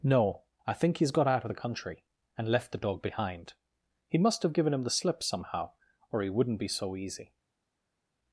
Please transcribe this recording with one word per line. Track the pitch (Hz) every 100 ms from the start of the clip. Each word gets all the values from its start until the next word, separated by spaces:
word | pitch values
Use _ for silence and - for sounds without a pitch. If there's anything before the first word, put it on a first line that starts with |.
No. | 139 131 101 - _ _ -
I |
think | 107 170 170
he's | 147
got | 147 139
out | 127
of | 117
the |
country, | - 120 113 - 82 _ _ _ -
and | 110
left | 120 -
the | -
dog | 107 92
behind. | 101 - 101 87 82 - _ _ _ _ _
He | 160
must | 220 -
have | 175
given | 156 156
him | 139
the | 120
slip | - 185 -
somehow, | - 95 92 87 82 _ _ _ _
or | 113
he | 98
wouldn't | 101 123 110
be | 101
so | - 98
easy." | 95 95 - - _ _ _ _ _ _ _ _ _ _